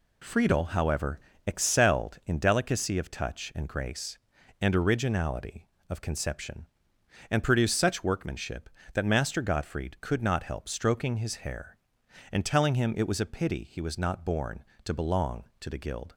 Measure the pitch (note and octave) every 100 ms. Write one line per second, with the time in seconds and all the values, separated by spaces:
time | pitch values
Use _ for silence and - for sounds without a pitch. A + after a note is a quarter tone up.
0 | _ _ - A#3 A#3 D2+ E2 G2 D#2+ D2
1 | D2 C#2 - _ - - - - A#2 C2+
2 | A1 - - D#2+ G2 A2+ B2 A#2+ - F#2
3 | E2 - B1+ - - D#2+ C#2+ C#2+ B1+ -
4 | - - _ _ - _ G2 F2+ F2 A#2
5 | B2+ G2+ D#2+ A#1+ - D#2+ _ _ _ F2
6 | - D2+ - - - - D#2 _ _ _
7 | _ - - A2+ - A#2 A2+ - F3 -
8 | F#2 F#2+ - C#2 - B1 - - - -
9 | G#2 A2 C#3+ - G#2 D2+ - D2 C2+ -
10 | - C#3+ A2+ F2 - A1+ - - A2+ A#2
11 | C3+ A2+ A2 - - A#1+ - _ _ _
12 | _ - - G2+ - D3 D3+ B2+ A#2 G#2+
13 | A2 G2 G#2 - E3+ C#2+ - - D#2+ D#2
14 | F2 F#2 E2+ E2 B1 - - - - D#2+
15 | D#2+ F#2 D2 A#1+ - _ - C#2+ D2+ A#1+
16 | -